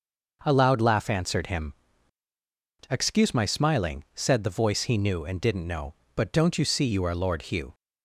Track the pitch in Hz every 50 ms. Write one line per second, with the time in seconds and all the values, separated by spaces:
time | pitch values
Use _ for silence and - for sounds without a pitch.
0 | _ _ _ _ _ _ _ _ - 156 143 131 131 131 135 110 113 117 110 104
1 | - - 110 95 90 - - 95 82 - 95 82 76 71 - _ _ _ _ _
2 | _ _ _ _ _ _ _ _ _ _ _ _ _ _ _ _ - _ 131 -
3 | - - - 208 220 - - 127 104 92 - - 143 156 160 123 90 78 71 69
4 | - _ _ - - - 139 113 98 107 92 - 113 107 101 - - - 120 101
5 | 101 101 92 85 78 90 92 87 - 117 95 95 82 87 87 78 73 71 - _
6 | _ _ _ - 113 - - 160 160 175 - - 147 - - - 151 120 101 98
7 | 90 87 85 85 92 92 85 80 - - 107 85 69 64 - _ _ _ _ _